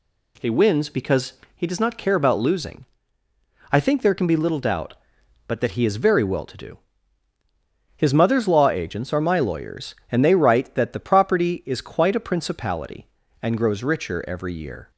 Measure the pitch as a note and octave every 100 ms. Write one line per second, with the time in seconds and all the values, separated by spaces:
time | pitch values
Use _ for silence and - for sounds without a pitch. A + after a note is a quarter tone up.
0 | _ _ _ _ A#2+ A#2 G#3+ D3+ D3 C#3
1 | - C3+ C3 _ _ _ F3 F3 A3+ -
2 | F#3+ F#3+ C#3 G2 B2 F3+ E2+ - - _
3 | _ _ _ _ _ _ - D3 C4 C#4
4 | G#3 F#3+ F3 D#3+ E3 D#3 A#2+ F2 - -
5 | _ _ _ _ - A#2 A#2+ A#2+ A#2 G2+
6 | G3+ F#3+ G2 F2 - - A#1 - _ _
7 | _ _ _ _ _ _ _ _ _ _
8 | D3+ D3 F#3 C4+ G3+ D#3+ C#3 E2+ E2 G2+
9 | B2+ D3 D#3 F3+ A2+ D2+ A1 G1+ - -
10 | _ A#2+ D3 F#3+ C#3 A#2 C3+ - A#2 G#2+
11 | - F#3+ F#3+ F3+ F3 F3 - B2+ - -
12 | F3 A3 - F3 - F3 A2 E2+ C#2 -
13 | - _ _ _ A#2 A2+ A2+ G2+ B2+ D#3
14 | - F2 - F2+ F#2 E2+ C#2+ A#1+ -